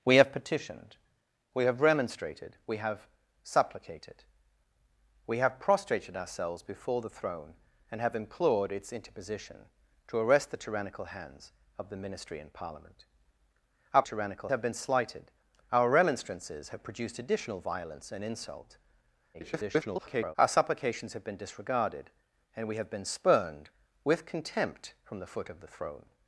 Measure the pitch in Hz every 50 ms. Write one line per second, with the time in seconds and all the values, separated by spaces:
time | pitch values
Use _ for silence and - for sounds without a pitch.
0 | _ 127 131 135 135 135 - 139 - - 165 143 - - - - - 107 - _
1 | _ _ _ _ _ _ _ _ _ _ _ 127 123 123 120 123 147 156 156 147
2 | 127 110 - - 92 76 73 - - - - _ _ - 110 107 110 110 107 98
3 | - _ _ _ _ _ _ _ _ - - 151 131 - - 98 - - 85 76
4 | - - - _ - _ _ _ _ _ _ _ _ _ _ _ _ _ _ _
5 | _ _ _ _ _ - 117 120 131 127 127 - - - 202 190 - - 123 101
6 | - - 87 90 90 - - - 90 85 87 85 - - 98 - - - 123 123
7 | 113 104 - - - 98 87 82 76 78 80 _ _ _ _ _ _ _ 113 110
8 | 117 117 - 113 107 - - - - 156 117 101 98 95 98 98 - - 123 113
9 | - - - - 90 98 107 98 - - - - - _ _ _ _ _ _ _
10 | _ - - 113 113 113 139 147 - - - - - - 107 104 101 95 - -
11 | 95 82 87 95 85 69 67 - - - _ _ _ _ _ - 98 101 104 95
12 | 95 98 98 90 - - 85 73 76 73 _ - 92 85 78 73 78 82 - _
13 | - _ _ _ _ _ _ _ _ _ _ _ _ _ _ _ _ _ - 139
14 | 131 - 117 107 104 101 95 - - 98 135 117 107 120 113 - - - 135 127
15 | 117 - - - - - _ _ _ _ _ _ _ _ 123 123 123 120 135 160
16 | 185 175 131 117 - - 95 87 - - - 76 73 - - - - - 101 117
17 | 117 107 - - 120 131 220 208 - - 104 90 82 92 87 92 85 80 76 71
18 | - - 110 98 104 110 113 - - - 71 - - _ - _ _ _ _ _
19 | _ _ _ _ _ _ _ 82 82 - - - 107 101 - 151 - 110 92 87
20 | - - - 123 107 82 78 - 135 - - 165 156 - 151 - - 123 113 -
21 | - 110 - 113 - 113 101 98 104 - - - - - 131 123 110 95 80 69
22 | 67 - _ _ _ _ _ _ _ _ _ 117 113 110 107 110 107 - - 101
23 | 95 - - - - 180 160 113 92 82 76 73 76 - _ _ _ _ _ _
24 | _ 139 165 170 - - - 165 156 - - 220 175 92 73 - - - _ _
25 | _ - 113 98 92 - - 110 92 - 90 90 - - - - 78 78 73 -
26 | - _ _ _ _